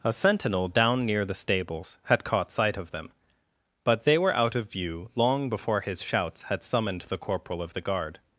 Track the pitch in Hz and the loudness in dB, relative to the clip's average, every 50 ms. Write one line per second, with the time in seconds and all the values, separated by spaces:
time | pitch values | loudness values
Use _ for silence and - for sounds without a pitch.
0 | - 117 117 - - 190 214 196 - 113 98 92 92 92 90 113 113 117 123 127 | 0 0 0 4 2 2 2 2 0 0 0 2 0 2 4 4 4 4 4 2
1 | 123 110 104 104 101 95 95 - - - 101 95 90 - 82 80 87 - - _ | 0 0 0 0 0 -2 -4 -6 -2 0 0 0 0 -4 -6 -8 -8 -12 -18 _
2 | _ - 123 117 - - 117 101 90 - - - 110 107 101 101 87 - - 80 | _ 2 2 2 4 0 0 0 0 0 0 0 0 0 0 -4 -8 -8 -10 -12
3 | 80 - _ _ _ _ _ _ _ _ _ _ _ _ _ _ _ 123 117 113 | -12 -12 _ _ _ _ _ _ _ _ _ _ _ _ _ _ _ 2 2 4
4 | - 147 151 165 185 190 143 123 117 117 - 123 110 101 - 98 90 85 82 85 | 4 4 4 4 4 2 2 2 0 2 0 -4 -6 -4 -6 -6 -4 -4 -6 -8
5 | 90 110 _ 120 117 123 135 139 139 127 113 101 - - 110 101 - 104 92 - | -10 -8 _ 2 2 2 2 0 -2 -4 -4 -4 -2 0 0 0 0 -4 -6 -6
6 | - - - 104 90 82 - - - - 101 90 - - - 117 110 104 92 87 | -4 -2 0 0 0 0 -6 -10 -6 -6 -4 -4 -2 -2 0 0 0 0 -4 -6
7 | - - 95 90 - - 98 90 - - 90 85 87 82 - 92 85 101 98 92 | -6 -6 -8 -6 -2 -4 -4 -4 -4 -6 -6 -6 -6 -6 -8 -6 -4 -2 -2 -2
8 | 80 76 - - _ _ _ | -4 -6 -10 -16 _ _ _